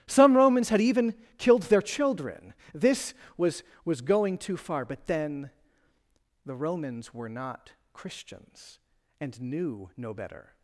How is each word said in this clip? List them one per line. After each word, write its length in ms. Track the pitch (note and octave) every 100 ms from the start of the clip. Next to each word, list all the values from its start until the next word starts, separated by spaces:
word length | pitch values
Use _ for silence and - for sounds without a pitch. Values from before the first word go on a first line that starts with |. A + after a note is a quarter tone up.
| -
Some 280 | - C#4
Romans 340 | B3+ C4+ B3 A3+
had 120 | G#3+
even 340 | A3+ B3 A#3 - - _
killed 260 | B3 A#3+
their 180 | - G3+
children; 720 | F#3+ - C#4 G3 C3 D#2+ F2+ - -
this 400 | D3+ A#3 C#4 - - - -
was 260 | F3 - - _
was 160 | E3+ C#3+
going 360 | B2+ G3+ G3+ F#3
too 200 | - F3+
far, 260 | - D3+
but 220 | B2+ F#3
then 460 | - D#3+ D3+ C#3+ C#3 _ _ _ _ _ _ _ _ _
the 100 | C3+
Romans 580 | B2+ D#3 F3 C#3+ A#2 A2+
were 160 | A#2+ A#2
not 440 | A2+ C3 - - _ _
Christians, 880 | - F#3+ - - - - - - _ _ _ _ _
and 200 | C#3+ A2+
knew 500 | B2 D3 F3 G#2+ F#2 -
no 180 | A#2+
better. 400 | G#2 F#2 - - _